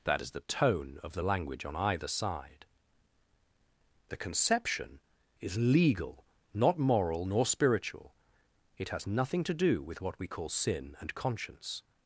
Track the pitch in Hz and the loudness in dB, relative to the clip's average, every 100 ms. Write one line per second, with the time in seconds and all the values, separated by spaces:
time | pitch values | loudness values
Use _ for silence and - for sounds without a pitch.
0 | - 71 67 71 - - 139 87 69 69 | 0 -2 -2 -10 -8 2 2 2 -4 -12
1 | 82 90 90 98 80 64 71 80 101 87 | -8 -4 -2 -2 -4 -8 -8 -2 0 0
2 | - - 104 80 67 - - _ _ _ | -4 -4 -4 -6 -10 -20 -20 _ _ _
3 | _ _ _ _ _ _ _ _ _ _ | _ _ _ _ _ _ _ _ _ _
4 | _ - 92 82 - 233 233 - 60 71 | _ -8 -4 -2 2 2 0 -6 -8 -14
5 | _ _ _ _ 90 95 120 147 165 92 | _ _ _ _ -4 2 6 8 6 4
6 | 67 - _ _ _ 101 127 180 135 113 | -4 -10 _ _ _ 4 4 4 4 4
7 | 87 82 92 104 127 - 139 113 - - | 4 0 0 2 2 4 4 4 -2 -12
8 | - _ _ _ _ _ _ - 98 104 | -18 _ _ _ _ _ _ -8 -4 -4
9 | 98 107 131 180 165 165 180 95 71 - | -2 0 0 0 -2 2 2 2 -2 -6
10 | 92 - 92 - 80 - - 78 67 69 | -6 -6 -8 -6 -4 -2 -2 -2 -6 -12
11 | 76 - 131 113 - 64 - - _ _ | -12 -4 -4 -4 -8 -10 -12 -12 _ _